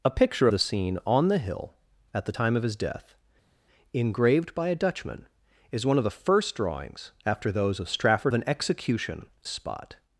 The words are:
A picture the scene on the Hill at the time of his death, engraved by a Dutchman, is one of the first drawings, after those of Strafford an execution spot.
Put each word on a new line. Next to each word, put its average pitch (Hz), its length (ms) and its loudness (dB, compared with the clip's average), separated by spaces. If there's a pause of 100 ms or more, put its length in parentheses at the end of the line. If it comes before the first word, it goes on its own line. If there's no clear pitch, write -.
A 135 60 2
picture 254 400 4
the 101 80 2
scene 92 480 -2
on 135 220 4
the 202 100 2
Hill 101 360 -6 (400)
at 101 100 -2
the 110 80 -4
time 113 260 0
of 117 80 0
his 110 140 -4
death, - 380 -6 (800)
engraved 120 640 2
by 165 140 -2
a 175 60 0
Dutchman, - 520 -4 (440)
is 117 140 -4
one 139 140 4
of 113 40 0
the 101 60 0
first - 460 0
drawings, 80 560 -6 (120)
after 104 280 0
those 98 280 0
of 87 80 -6
Strafford 117 460 2
an 117 140 0
execution 113 840 -4 (200)
spot. - 480 -10 (240)